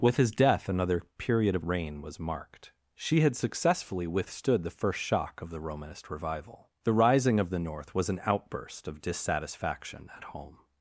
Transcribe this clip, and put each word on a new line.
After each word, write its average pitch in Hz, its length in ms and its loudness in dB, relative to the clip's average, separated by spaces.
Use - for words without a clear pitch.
With 120 160 4
his 123 140 4
death 131 360 4
another 90 360 0
period 110 360 2
of 85 80 0
Reign 80 360 -2
was 76 200 -12
marked. - 500 -8
She - 280 2
had 147 120 4
successfully 113 720 -2
withstood 92 560 0
the 85 80 -4
first - 300 -2
shock - 420 -2
of 85 80 -10
the 82 80 -8
Romanist 76 520 -10
revival. 80 600 -8
The 117 80 4
rising 117 480 6
of 90 100 0
the 90 80 -2
North 78 340 -6
was 92 160 0
an 92 160 -2
outburst - 600 -4
of 78 140 -10
dissatisfaction - 1160 -6
at - 80 -18
home. - 340 -16